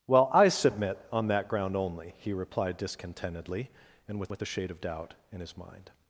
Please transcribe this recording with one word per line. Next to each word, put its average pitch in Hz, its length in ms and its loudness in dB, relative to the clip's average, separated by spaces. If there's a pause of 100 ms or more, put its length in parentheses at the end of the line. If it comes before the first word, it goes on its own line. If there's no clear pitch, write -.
"Well, 131 260 6
I 196 160 8
submit 104 500 2 (120)
on 113 160 0
that 101 200 2
ground 95 280 -2
only," 87 420 -4
he 104 160 -6
replied 92 440 -4
discontentedly, 90 920 -8 (380)
and 104 120 -8
with 98 140 -8
with 101 140 -8
a 98 40 -6
shade 92 240 -6
of 85 100 -14
doubt 82 340 -8 (160)
in 95 100 -12
his - 160 -14
mind. 90 340 -18 (180)